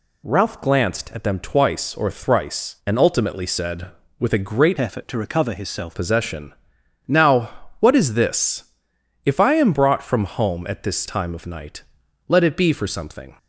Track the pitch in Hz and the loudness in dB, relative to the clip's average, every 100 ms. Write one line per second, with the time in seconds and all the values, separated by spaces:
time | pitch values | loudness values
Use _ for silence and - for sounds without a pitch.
0 | _ _ 101 147 220 - 135 139 104 - | _ _ 0 2 2 0 2 2 2 -2
1 | - 113 107 95 - 143 131 80 - - | -12 -6 -2 -2 0 2 2 0 -8 -4
2 | 104 - - 117 76 - - - - 110 | -4 -4 0 0 0 -8 -12 -8 -4 2
3 | 170 - 101 95 92 - 87 87 90 - | 4 4 -2 -4 -6 -4 -6 -6 -12 -18
4 | _ _ 120 104 95 110 160 - 117 - | _ _ -2 0 -2 2 4 4 -4 -6
5 | - 123 104 160 123 95 98 - 85 - | -8 -8 -2 -2 -2 -4 -8 -8 -8 -6
6 | 90 113 - 78 73 _ _ _ _ _ | 0 0 0 -10 -12 _ _ _ _ _
7 | - 151 156 127 117 - - - 226 269 | 0 4 4 4 0 -12 -18 2 4 4
8 | 143 110 101 - - - _ _ _ _ | 2 2 0 0 -4 -6 _ _ _ _
9 | _ _ - 139 220 320 262 143 139 135 | _ _ -4 2 2 4 2 4 2 2
10 | - 117 98 - 104 87 87 98 104 - | 0 -2 -2 0 -2 -2 -6 -6 -6 -6
11 | - 104 87 82 87 82 76 - _ _ | -6 -4 -4 -6 -10 -12 -14 -18 _ _
12 | _ _ - 175 170 143 175 143 101 - | _ _ 0 2 2 2 0 0 -4 -6
13 | 80 - 67 - | -10 -14 -18 -20